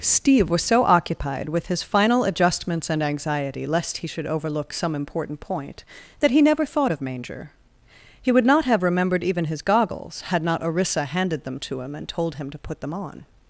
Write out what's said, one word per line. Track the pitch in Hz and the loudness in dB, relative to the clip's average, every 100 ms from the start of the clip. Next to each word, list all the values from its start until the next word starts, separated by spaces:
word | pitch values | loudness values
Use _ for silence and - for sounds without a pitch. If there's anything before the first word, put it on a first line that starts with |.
Steve | - - - 269 214 | 0 2 4 4 4
was | 170 | 2
so | - 233 233 | 4 2 6
occupied | 175 - 165 139 131 151 | 4 2 -6 -4 -4 -2
with | 165 - | -4 -2
his | 175 | -6
final | - 202 214 247 | 0 2 4 4
adjustments | 196 175 180 - - 165 - | 2 2 2 2 -4 -4 -2
and | 156 | -2
anxiety | 151 147 156 147 139 135 135 | 0 -2 -2 -2 -4 -6 -2
lest | 165 - - | -2 -2 -8
he | 170 | -8
should | - 143 | -6 -4
overlook | 156 151 151 147 | -4 -2 -4 -6
some | - 170 147 | -4 -4 -4
important | 143 165 147 147 | -4 -6 -6 -8
point, | - 180 139 - - - - - | -6 -8 -8 -14 -20 -20 -20 0
that | 285 | 4
he | 277 | 6
never | 294 302 302 | 6 4 0
thought | 302 269 | 0 0
of | 156 | 0
manger. | 131 127 120 - - _ _ _ _ - - - | -4 -6 -8 -12 -14 _ _ _ _ -20 -20 -4
He | - | 4
would | 247 | 4
not | 240 302 | 6 4
have | 262 214 | 4 2
remembered | 180 180 185 180 | 4 2 2 0
even | 175 175 160 | 0 -2 -2
his | 156 | -2
goggles | - 214 220 - - - - | 2 2 2 -4 -10 -14 -2
had | 175 | 0
not | 165 165 | 0 0
Orissa | 165 165 180 165 143 | 0 0 0 -2 -2
handed | 170 185 151 - | -2 -2 -2 -6
them | 131 | -10
to | - 131 | -6 -6
him | 127 147 | -6 -10
and | 160 | -8
told | - 165 147 | -4 -4 -4
him | 139 | -10
to | 151 | -10
put | - 151 | -10 -8
them | 143 | -8
on. | 180 165 127 139 _ | -6 -8 -12 -20 _